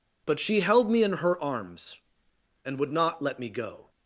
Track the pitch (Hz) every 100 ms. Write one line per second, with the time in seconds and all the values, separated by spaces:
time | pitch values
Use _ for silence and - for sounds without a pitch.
0 | _ _ - 147 - 214 185 226 214 233
1 | 208 165 175 180 147 123 92 87 - -
2 | _ _ _ _ _ _ 131 135 143 156
3 | 165 - 139 131 120 101 107 - - _